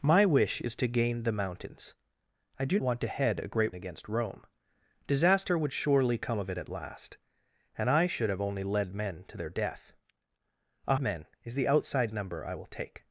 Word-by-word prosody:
My 160 +8 +7
wish 150 -8 +4
is 120 -1 -1
to 125 - +1
gain 120 0 +1
the 115 - +2
mountains. 100 -4 -6 0.6
I 135 - -1
do 190 +9 +2
want 125 -1 0
to - - 0
head - - 0
a - - -5
great 110 -4 +1
against 90 0 -10
Rome 110 -2 -3 0.7
disaster 180 +5 +5
would 150 -3 -1
surely 135 -5 +3
come 115 -1 -2
of 100 -2 -4
it 95 - -3
at 90 - -6
last, - - -8 0.6
and 125 - +1
I 155 +5 +6
should 115 - 0
have 100 0 -2
only 100 -1 -2
led 100 -1 -1
men 100 -5 -5
to - - -14
their - - -6
death. - - -4 0.9
A 135 - +4
men 85 - -2 0.2
is 115 - -4
the 135 0 +1
outside 135 -5 +3
number 95 -6 -5
I - - -5
will - - -10
take. - - -9
120 Hz, 195 wpm, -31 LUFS, 100-140 Hz, 0.9 s, My